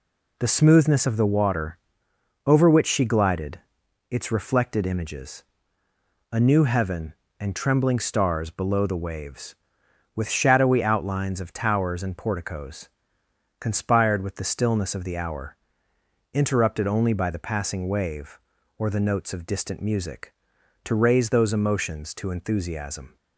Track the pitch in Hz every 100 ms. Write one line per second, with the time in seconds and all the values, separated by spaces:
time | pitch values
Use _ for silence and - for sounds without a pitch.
0 | _ _ _ _ 120 - 156 160 151 143
1 | 135 110 104 101 101 85 78 - _ _
2 | _ _ _ _ - 147 170 156 - -
3 | 117 113 98 87 73 - _ _ _ _
4 | _ 123 - 110 - 127 120 110 92 90
5 | 80 73 67 - _ _ _ _ _ _
6 | _ _ _ 113 123 151 139 113 92 87
7 | 80 - _ _ 104 92 139 135 127 123
8 | - 113 95 80 80 - 95 101 101 90
9 | 85 80 71 65 - _ _ _ _ _
10 | _ - 107 - 139 131 131 127 101 110
11 | 98 95 95 92 87 - 113 104 90 87
12 | 95 90 113 90 - 80 69 - - _
13 | _ _ _ _ _ _ 120 107 - 117
14 | 110 104 95 - - - 120 110 95 98
15 | 90 85 85 76 69 _ _ _ _ _
16 | _ _ _ 143 143 127 110 - 98 107
17 | 117 104 90 82 - 107 98 95 90 101
18 | 90 76 73 - _ _ _ _ 107 104
19 | 104 98 - 90 82 98 - 95 104 104
20 | 87 62 - _ _ _ _ _ - 110
21 | 117 127 113 120 113 107 104 101 - 78
22 | 76 - 95 90 - 107 87 78 71 71
23 | 65 _ _